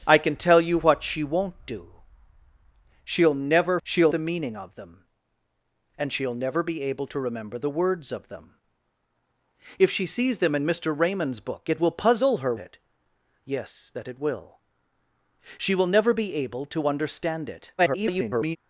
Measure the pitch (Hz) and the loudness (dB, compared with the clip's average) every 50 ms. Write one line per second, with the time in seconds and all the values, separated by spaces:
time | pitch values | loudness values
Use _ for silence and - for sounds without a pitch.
0 | - - 156 151 - 160 147 - - 175 170 170 170 170 170 160 156 160 147 - | 8 6 6 6 6 0 -4 0 4 6 6 6 6 4 -2 2 4 4 4 4
1 | - - - 156 151 139 151 180 196 185 - - - - 117 95 85 82 - - | 0 -6 -4 -4 -4 -2 -2 -2 -2 -4 -8 -14 -12 -12 -12 -12 -12 -18 -20 -20
2 | - - - - - - _ - _ _ _ _ _ - _ _ _ _ _ _ | -20 -20 -20 -20 -20 -20 _ -20 _ _ _ _ _ -20 _ _ _ _ _ _
3 | _ - - - 170 156 143 139 139 143 156 170 175 175 180 170 _ - - 175 | _ -4 2 4 4 4 4 2 0 4 4 4 4 4 0 -2 _ -2 2 4
4 | 170 156 165 160 160 160 170 175 151 123 110 104 95 90 _ - 101 87 85 - | 4 4 4 2 -2 -4 -4 -4 -4 -6 -8 -10 -14 -14 _ -18 -18 -18 -18 -20
5 | _ _ _ _ _ _ _ _ _ _ _ _ _ _ _ _ _ _ _ - | _ _ _ _ _ _ _ _ _ _ _ _ _ _ _ _ _ _ _ -8
6 | 147 139 - - 135 127 120 120 131 131 131 165 165 165 165 160 139 139 131 - | -6 -6 -4 -4 -4 -4 -4 -4 -4 -2 -2 -2 -2 -2 -6 -4 -4 -6 -4 -4
7 | 139 131 - 143 131 123 117 113 110 107 107 120 127 147 139 160 180 185 185 170 | -8 -6 -6 -4 -4 -4 -6 -6 -8 -8 -8 -4 -4 -4 -2 0 0 0 -2 -4
8 | 143 - 123 101 - _ 101 - - - _ _ _ _ _ _ _ _ _ _ | -6 -8 -8 -10 -10 _ -16 -16 -16 -20 _ _ _ _ _ _ _ _ _ _
9 | _ _ _ _ _ _ _ _ _ _ _ _ _ - - _ 190 185 - - | _ _ _ _ _ _ _ _ _ _ _ _ _ -20 2 _ 2 4 4 -2
10 | 190 - - - 247 262 233 - 180 156 147 143 143 160 170 - - 160 151 143 | -2 -2 -2 0 0 -2 0 0 0 0 0 0 0 0 -2 -2 -2 -4 0 0
11 | 165 180 196 190 160 135 123 104 - - 107 - _ - 156 127 170 170 160 - | 0 0 0 -2 -4 -4 -4 -6 -8 -8 -10 -8 _ -4 -2 2 0 0 0 2
12 | - 220 240 202 254 269 247 147 127 127 117 107 90 - - _ _ _ _ _ | 2 2 4 4 2 0 0 0 -2 -4 -4 -4 -8 -16 -20 _ _ _ _ _
13 | _ _ _ _ _ _ _ _ _ 131 135 127 107 - - - - - _ 123 | _ _ _ _ _ _ _ _ _ -6 -6 -6 -6 -8 -10 -10 -10 -10 _ -10
14 | 107 127 123 123 143 151 127 98 82 - _ _ _ _ _ _ _ _ _ _ | -12 -12 -12 -6 -4 -4 -4 -6 -10 -18 _ _ _ _ _ _ _ _ _ _
15 | _ _ _ _ _ _ _ _ _ - - - - - 190 180 185 175 185 214 | _ _ _ _ _ _ _ _ _ -20 -10 -6 -2 0 2 2 2 4 4 4
16 | 208 240 233 220 220 190 143 156 135 113 113 123 143 - - 165 147 143 143 147 | 4 4 2 2 -2 -2 -2 -4 -4 -4 -6 -8 -8 -4 -4 -2 0 0 0 0
17 | 156 143 - - - 165 160 165 151 110 87 - - - _ - 180 156 135 190 | -2 -4 -4 -2 -2 -4 -4 -4 -6 -10 -10 -12 -16 -14 _ 2 2 2 2 0
18 | 208 226 180 185 127 107 110 113 131 160 165 _ _ | 0 -2 -2 -2 -2 0 0 0 0 -2 -4 _ _